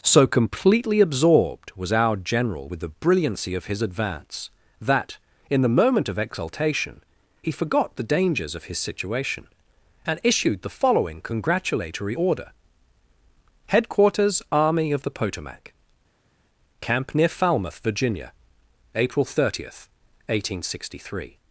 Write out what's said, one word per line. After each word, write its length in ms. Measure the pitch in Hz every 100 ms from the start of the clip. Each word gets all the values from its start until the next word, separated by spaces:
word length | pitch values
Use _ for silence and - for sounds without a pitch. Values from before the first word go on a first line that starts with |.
So 220 | - 151
completely 720 | 131 127 113 - 190 226 233 214
absorbed 720 | 180 135 160 151 82 64 -
was 180 | - 90
our 220 | 110 117
general 540 | 104 87 120 120 78 69
with 140 | 85
the 120 | 82
brilliancy 600 | - 160 185 147 95 -
of 120 | 90 -
his 160 | 101
advance 680 | 110 90 107 76 - - - _ _ _
that, 360 | 110 135 - - _ _ _
in 100 | 139
the 160 | 127 123
moment 320 | 240 254 -
of 100 | 92
exultation, 800 | 107 - 80 - 156 143 - - _ _ _ _
he 100 | -
forgot 460 | - 156 285 160 -
the 60 |
dangers 520 | 113 151 185 147 80
of 100 | 85
his 140 | - 90
situation, 680 | - - 92 120 135 - - _ _ _ _ _ -
and 140 | 156
issued 400 | 240 - 160 98
the 100 | -
following 480 | - 262 202 87 80
congratulatory 920 | - 113 123 180 - 131 82 - 101
order: 400 | 139 180 160 - - _ _ _ _ _ _ _ _ _ _ -
HEADQUARTERS 720 | 208 226 - 202 196 208 185 -
ARMY 400 | 151 156 165 160
OF 120 | 143
THE 100 | 143
POTOMAC, 640 | - 107 - 71 58 - _ _ _ _ _ _ _ _ _ _ _
Camp 340 | - 120 131
near 140 | 147 165
Falmouth, 520 | - 180 139 87 -
Virginia, 500 | 113 104 127 90 62 _ _ _ _ _ _
April 300 | 107 127 -
thirtieth, 640 | 131 - 123 - 71 - - _ _ _ -
eighteen 320 | 110 - 92
sixty 360 | - - - -
three. 420 | - 98 64 _ _